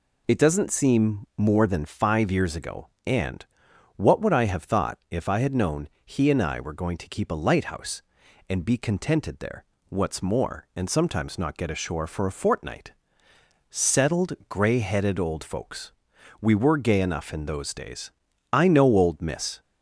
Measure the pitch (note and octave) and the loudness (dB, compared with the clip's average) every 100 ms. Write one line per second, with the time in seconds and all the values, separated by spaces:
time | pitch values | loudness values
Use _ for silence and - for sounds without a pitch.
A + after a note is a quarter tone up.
0 | _ _ - A#2 D3+ F#3 - - C#3 A#2+ | _ _ 0 4 4 4 -2 2 4 6
1 | A2 G#2 - - G#2+ G#2+ A2 F2+ D#2 - | 4 0 -10 0 4 4 4 2 -4 -2
2 | G#2+ A2 G#2 F#2 F2+ D#2+ - - - _ | 0 2 2 2 0 -2 -8 -12 -16 _
3 | - B2+ C2+ G1+ - _ _ _ _ - | -4 -2 -2 -8 -18 _ _ _ _ 0
4 | G#2 - G#3+ C#3+ A2 F#2 - G#2+ B1 - | 4 4 4 2 2 -2 0 0 0 -6
5 | _ E2+ - G#2 C#3 C3+ F#2 D2 D2 _ | _ -6 -2 -2 0 0 0 -2 -10 _
6 | _ - C#3+ C#3 D#2+ B1 C#2 D2+ F2+ E2+ | _ 0 2 2 0 -2 -8 -6 -6 -6
7 | - - G2+ D#2 D#2+ C#3+ - - - - | -8 -8 -6 -2 0 0 -2 -12 -12 -12
8 | _ _ _ _ _ F#2 E2+ A#2+ - G2 | _ _ _ _ _ -4 0 -2 -2 -4
9 | - D#3+ - C#2 - - _ _ _ F#2+ | 0 -2 -2 -10 -12 -12 _ _ _ -2
10 | F#2 - F#2 A#2 A2 - _ - F#2 D#3 | -2 -2 -2 0 -2 -6 _ -8 -2 0
11 | E3+ F#2 C#2+ - D#2+ - E2 D2+ - E2 | 0 -2 -6 -6 -6 -6 -8 -6 -6 -6
12 | D#2+ - F#2+ - G3+ A#3+ - A2 - _ | -6 -4 -4 -2 -2 -2 -4 -16 -20 _
13 | _ _ _ _ _ _ _ - - - | _ _ _ _ _ _ _ -2 0 2
14 | C#3+ F3 F#3 - _ F#2 G#2+ B2 G2 G2+ | 2 0 -2 -6 _ 0 2 2 0 0
15 | G2+ F#2 E2 D#2+ - C2 - - - _ | 0 0 -4 -4 -8 -10 -10 -16 -16 _
16 | _ _ - - G#2+ G#2 C3+ D#3 A#2 G2+ | _ _ -20 -2 2 4 4 2 2 2
17 | F#2 D2+ - D#2+ D2+ D2 - - - B1 | 2 -2 -6 -8 -6 -6 -8 -10 -12 -14
18 | - _ _ _ _ C3 F#3 D3 C3+ G2+ | -16 _ _ _ _ 2 4 6 6 6
19 | F2 D#2 E2 - - - _ _ | 4 2 -8 -6 -8 -10 _ _